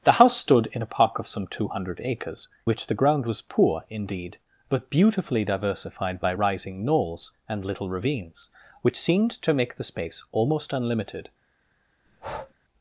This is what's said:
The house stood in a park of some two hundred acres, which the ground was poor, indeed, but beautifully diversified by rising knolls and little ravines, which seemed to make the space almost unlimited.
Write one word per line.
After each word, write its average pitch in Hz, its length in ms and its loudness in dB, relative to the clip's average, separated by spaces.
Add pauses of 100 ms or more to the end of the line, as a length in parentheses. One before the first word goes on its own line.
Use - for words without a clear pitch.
The 135 100 8
house - 220 8
stood 117 380 4
in 113 80 -6
a 113 80 -8
park - 300 2
of 104 80 -6
some 101 180 -2
two 101 220 -4
hundred 90 340 -6
acres, 117 460 -4 (180)
which 113 220 -2
the 120 60 0
ground 139 300 2
was 113 160 0
poor, 101 480 2
indeed, 95 480 -8 (320)
but 127 220 -2
beautifully 143 540 2
diversified 95 760 -4
by 90 140 0
rising 98 520 -2
knolls 110 500 -2 (140)
and 104 160 -6
little 95 260 -6
ravines, 92 600 -6 (320)
which - 180 0
seemed 208 320 2 (120)
to 160 100 0
make 127 220 0
the - 80 -8
space - 480 -6
almost 139 420 0
unlimited. 117 560 -4 (1500)